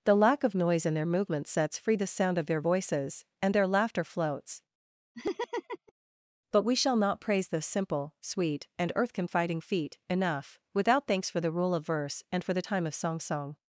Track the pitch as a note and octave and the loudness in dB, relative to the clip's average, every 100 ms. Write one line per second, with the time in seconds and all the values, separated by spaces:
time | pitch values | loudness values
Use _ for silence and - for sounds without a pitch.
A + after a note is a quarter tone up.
0 | - G3+ G#3+ C#4+ B3+ F#3 E3+ E3+ D#3+ D#3 | 6 6 6 6 2 2 2 2 2 0
1 | D#3+ F3 G3+ D3+ D3 - D#3 - - A3 | 2 0 0 -2 0 0 0 -2 0 0
2 | F#3+ - F#3 F3 D#3 D#3+ D#3+ F#3 - D3+ | 0 0 2 2 0 0 2 0 0 -2
3 | C3+ - - _ G3 G3+ F#3+ G3 A3+ - | -2 -8 -14 _ 2 2 4 2 2 -2
4 | E3 - D#3 C#3 - - _ _ _ _ | -4 -2 -2 -2 -8 -14 _ _ _ _
5 | _ A#3+ - - B4 A#4+ - A#4 _ _ | _ -8 -6 -4 -6 -6 -8 -14 _ _
6 | _ _ _ _ _ G#3+ G3+ B3+ C#4 A#3+ | _ _ _ _ _ 0 2 0 2 2
7 | G3+ - - G3 F#3+ E3 - G3+ F#3+ D3 | 0 -2 -2 -2 0 -4 -2 -4 -2 -4
8 | D3 _ - - E3 C#3+ - - F3 - | -4 _ -8 -2 -2 -2 -8 -6 -2 0
9 | A#3+ - F3 F3 E3+ E3 - F#3+ C#3+ - | -2 -2 -2 -2 0 -4 -2 -4 -4 -10
10 | - F3+ F#3 C#3+ - - _ G3 G3+ C4+ | -4 -2 0 -2 -8 -20 _ -2 2 2
11 | - F#3+ - F3+ E3 E3+ F3+ E3+ D#3 D#3 | 2 -2 -2 -2 -2 0 0 0 -2 -4
12 | C#3+ - - F3+ - F3+ - G3 E3 - | -2 -8 -4 -4 -2 -4 -2 -2 -2 -4
13 | E3+ D#3+ - D3+ C#3 D3 _ | -4 -4 -4 -4 -6 -12 _